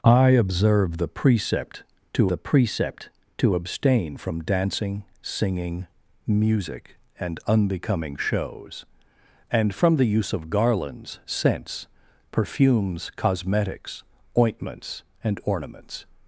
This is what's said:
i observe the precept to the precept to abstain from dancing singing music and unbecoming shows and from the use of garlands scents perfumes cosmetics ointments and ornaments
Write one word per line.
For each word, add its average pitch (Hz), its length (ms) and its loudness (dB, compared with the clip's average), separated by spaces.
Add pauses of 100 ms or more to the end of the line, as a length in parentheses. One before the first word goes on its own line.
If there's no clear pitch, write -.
i 127 280 8
observe 98 640 4
the 85 100 0
precept - 760 0 (300)
to 98 180 2
the 90 100 0
precept - 720 0 (280)
to 104 180 2
abstain 85 640 0
from 82 260 -6
dancing 98 640 -2 (160)
singing 90 640 -4 (400)
music 104 720 0 (220)
and 85 280 -6
unbecoming 95 720 0
shows 60 680 -6 (680)
and 107 240 2
from 165 220 4
the 131 80 2
use 107 300 0
of 80 160 -8
garlands 95 760 -2
scents - 600 -4 (440)
perfumes 107 800 0
cosmetics 95 920 -4 (340)
ointments - 640 -2 (200)
and 104 220 -2
ornaments 71 600 -8 (240)